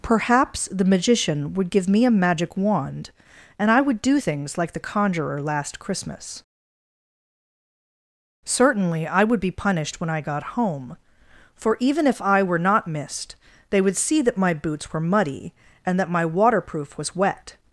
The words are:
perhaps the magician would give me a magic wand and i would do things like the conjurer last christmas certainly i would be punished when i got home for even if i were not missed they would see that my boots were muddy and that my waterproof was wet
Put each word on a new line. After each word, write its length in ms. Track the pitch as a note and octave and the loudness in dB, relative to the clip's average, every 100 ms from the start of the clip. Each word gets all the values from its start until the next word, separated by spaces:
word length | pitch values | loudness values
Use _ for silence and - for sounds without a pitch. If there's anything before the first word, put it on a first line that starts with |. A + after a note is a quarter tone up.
perhaps 640 | - A3+ - A#3+ D4 - - | 2 0 4 2 2 -4 -8
the 120 | F#3+ | 0
magician 680 | F#3+ F#3+ G#3 A#3 - D3 D3 | 2 4 4 2 2 -2 -2
would 160 | F3+ F3+ | -4 0
give 180 | G3+ F3+ | 0 2
me 180 | G3+ | 4
a 60 | B3+ | 4
magic 460 | G#3+ F3+ E3+ F3 - | 4 2 0 -2 -2
wand 540 | G3+ F#3+ C#3+ C#3+ - _ _ - - - | 0 0 -2 -10 -14 _ _ -20 -20 -2
and 100 | G#3+ | 4
i 120 | A#3 | 4
would 200 | C#4+ A3 | 4 0
do 180 | B3+ C#4+ | 2 2
things 400 | F#3 D3 C#3+ - | 0 -4 -6 -4
like 160 | B3 | -4
the 60 | D#3+ | -6
conjurer 640 | - G#3 G3+ E3+ C#3+ C#3+ | -4 0 0 0 -4 -4
last 380 | D3 D3 C#3+ - | -2 -4 -4 -12
christmas 640 | - F3+ - - - - _ _ _ _ _ _ _ _ _ _ _ _ _ _ _ _ _ _ _ _ | -8 -6 -8 -12 -14 -16 _ _ _ _ _ _ _ _ _ _ _ _ _ _ _ _ _ _ _ _
certainly 640 | - - B3+ G#3+ F3+ E3 D#3+ | -8 2 2 4 -2 -2 -2
i 160 | F3 | 2
would 160 | A3 A#3 | 2 2
be 100 | F#3 | -2
punished 480 | - G3+ F3 D3 - | -2 -2 -2 -4 -6
when 100 | E3 | -6
i 120 | D#3+ | -4
got 340 | D3 D3 C#3+ | -4 -6 -6
home 400 | - A3 C#3+ B2 D#3+ _ _ _ - _ _ | -2 -2 -4 -10 -16 _ _ _ -20 _ _
for 200 | A3+ A3+ | -2 0
even 260 | B3 D4 D4 | 0 2 2
if 140 | - | 0
i 240 | G3 G3 | 2 2
were 140 | F#3+ E3+ | 4 2
not 280 | F3+ G#3+ F3 | 2 0 0
missed 480 | D#3 C#3 - - - _ _ _ | -8 -8 -12 -14 -18 _ _ _
they 100 | G3+ | 2
would 160 | F#3+ F#3+ | 2 0
see 260 | - D#4 | 0 2
that 140 | A#3+ F#3 | 2 2
my 160 | F#3 | 0
boots 400 | D#3+ D#3+ D3+ - | 0 -4 -6 -6
were 80 | D#3+ | -4
muddy 520 | E3 G#3 E3+ C3 - _ _ _ | 0 2 0 -4 -12 _ _ _
and 140 | - F3+ | -2 -2
that 100 | F3 | 0
my 160 | F3 | -2
waterproof 720 | E3 E3 A3 G#3+ - D#3+ C#3+ - | -2 2 4 2 -2 -8 -8 -10
was 200 | D3+ E3+ | -8 0
wet 400 | F#3+ - - - _ | -2 -2 -14 -20 _